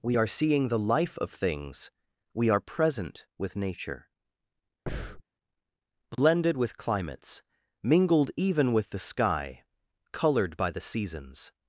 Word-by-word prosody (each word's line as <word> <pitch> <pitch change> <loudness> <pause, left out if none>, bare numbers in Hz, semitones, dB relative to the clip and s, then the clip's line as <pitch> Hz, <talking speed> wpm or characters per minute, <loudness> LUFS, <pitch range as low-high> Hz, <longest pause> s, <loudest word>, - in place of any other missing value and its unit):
We 120 +1 +1
are 110 -1 +4
seeing 145 -1 +3
the 115 -2 +1
life 115 +11 +1
of - - -4
things, 75 -7 -3 0.4
we 115 0 +2
are 100 -1 +4
present 145 - -2
with 95 +1 -6
Nature, 95 -3 -6 2.0
blended 165 +5 +3
with 120 -3 -2
climates, 90 - -2 0.4
mingled 165 -3 +5
even 155 -9 +2
with 110 -2 +1
the 95 -2 -1
sky, - - 0 0.5
colored - - +1
by - - -1
the - - -7
seasons. 80 -11 -3
115 Hz, 125 wpm, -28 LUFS, 95-150 Hz, 2.0 s, mingled